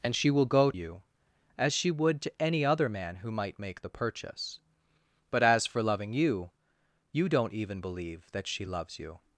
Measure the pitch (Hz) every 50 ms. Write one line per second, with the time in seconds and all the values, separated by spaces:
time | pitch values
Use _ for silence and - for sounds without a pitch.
0 | - 123 120 - - 147 143 143 139 120 139 135 139 139 131 90 85 82 82 98
1 | _ _ _ _ _ _ _ _ _ _ _ - 123 147 - - - 180 165 151
2 | 156 160 160 143 - 147 _ - 160 160 165 156 143 139 156 160 156 120 107 98
3 | 92 85 90 92 95 117 110 107 101 95 - - 101 98 90 - - 98 - -
4 | 120 113 - - - - - - - - - - _ _ _ _ _ _ _ _
5 | _ _ _ _ _ _ - 123 120 117 117 113 - - - 120 110 110 104 98
6 | 101 104 113 135 165 160 113 92 90 87 _ _ _ _ _ _ _ _ _ _
7 | _ _ - 143 180 185 151 131 117 107 104 107 107 95 101 95 90 92 90 90
8 | 87 85 82 85 _ _ - 98 - - - - 98 92 92 87 - - - -
9 | 78 78 82 - _ _ _